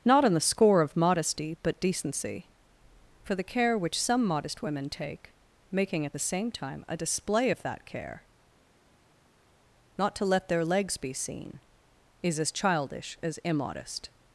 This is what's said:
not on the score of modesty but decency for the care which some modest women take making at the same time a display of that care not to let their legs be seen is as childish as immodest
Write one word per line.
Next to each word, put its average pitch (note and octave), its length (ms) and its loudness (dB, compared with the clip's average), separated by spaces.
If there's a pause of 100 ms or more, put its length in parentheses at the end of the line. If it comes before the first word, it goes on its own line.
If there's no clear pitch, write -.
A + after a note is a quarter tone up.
not C4+ 220 6
on G3+ 80 6
the D#3+ 60 4
score G3+ 420 6
of D3+ 160 2
modesty E3 640 0
but - 180 -2
decency D3 680 -4 (720)
for - 140 -4
the F#3 80 -4
care A#3 340 2
which E3+ 240 -2
some B3 240 4
modest D3+ 380 -2
women D3 260 -4
take D3+ 420 -8 (400)
making F#3 360 0
at - 80 -10
the C#3+ 80 -8
same G#3+ 320 -2
time C#3 340 -10
a E3 100 -6
display G#3+ 540 0
of E3+ 140 -2
that - 240 -8
care D2 360 -10 (1700)
not G3 200 0
to G#3 80 0
let F#3+ 220 2
their E3+ 160 2
legs F3+ 360 0
be C3 140 -6
seen - 460 -10 (640)
is E3 180 0
as D#3 120 0
childish - 720 -2
as D#3+ 160 -4
immodest B2+ 720 -4 (240)